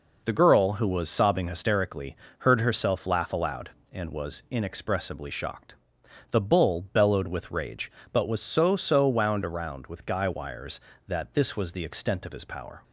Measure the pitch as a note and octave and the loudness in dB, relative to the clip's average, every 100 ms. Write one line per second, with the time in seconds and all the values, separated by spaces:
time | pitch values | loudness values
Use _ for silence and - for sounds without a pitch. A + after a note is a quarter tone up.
0 | _ _ - A2+ F3 A#2+ F#2+ G#2 G#2+ F2+ | _ _ -4 4 6 6 4 0 0 0
1 | E2 - G#2 F#2+ F2 F2+ - G2+ F#2 D#2 | 0 2 2 2 -4 -2 0 0 -2 -6
2 | C#2 - - _ C3 A#2+ A#2 A2 G2+ F#2 | -10 -12 -20 _ 2 2 2 0 0 -2
3 | F#2 F2+ E2 F2 D#2+ C2 - _ _ G2+ | 0 -2 0 -2 -4 -6 -12 _ _ -10
4 | E2 D2+ D2 - _ B2 G2 - - F#2+ | -8 -6 -6 -8 _ -6 -4 -6 -2 -2
5 | - D2 D2 - D2+ - - - _ _ | -2 -8 -8 -8 -8 -10 -20 -20 _ _
6 | _ - - A2+ G2+ F3 A#2+ E2+ F#2+ A2 | _ -20 -2 0 4 4 6 2 0 4
7 | G#2 G2+ F2+ F2 - E2+ C2+ A1 - - | 6 4 2 -4 -4 -4 -4 -8 -12 -14
8 | - B2 F2+ A2+ - - F3 G3 - C#3+ | -2 0 0 -4 0 2 2 2 2 4
9 | C#3 A#2 G#2+ G#2 F#2 E2+ E2 C#2 C2+ E2+ | 4 2 0 0 -2 -6 -6 -10 -12 -12
10 | - F#2+ G2 D2+ C#2 A#1+ C#2 - - - | -6 -2 -2 -2 -8 -10 -8 -10 -12 -20
11 | - F2 - - C3+ - F2+ F2+ D#2 - | -6 -6 -2 0 0 -2 -4 -4 -4 -4
12 | - F#2 - C#2 - C#2 B1 - _ | -2 -4 -6 -12 -10 -12 -12 -16 _